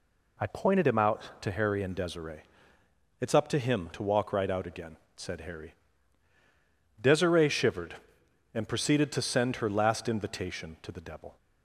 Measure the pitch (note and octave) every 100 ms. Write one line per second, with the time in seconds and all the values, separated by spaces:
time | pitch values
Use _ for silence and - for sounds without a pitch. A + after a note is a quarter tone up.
0 | _ _ _ _ G#2+ - F#3+ G3 D3 A2
1 | G#2+ A2 - - A2 F#2 G#2+ G2+ F#2+ F#2
2 | F2 F2 D#2+ D#2 - _ - _ _ _
3 | _ _ B2 D3+ - D#3 B2 A2+ E2 -
4 | G2+ G#2 G2+ G2+ F#2+ F#2 F#2 F2 E2 D#2
5 | _ - - F2 D#2+ E2 D2+ _ _ _
6 | _ _ _ _ _ _ _ _ _ _
7 | B2 D#3 F3+ E3+ D3+ - A#2 F2+ E2+ -
8 | _ _ _ _ _ A#2 A2 A2+ - D3
9 | C#3+ C#3 - C3 B2 B2 A2 G2+ G#2+ A2+
10 | - A2+ G2+ - F#2 - D#2+ D#2+ - F2
11 | E2 D#2 E2 _ _ _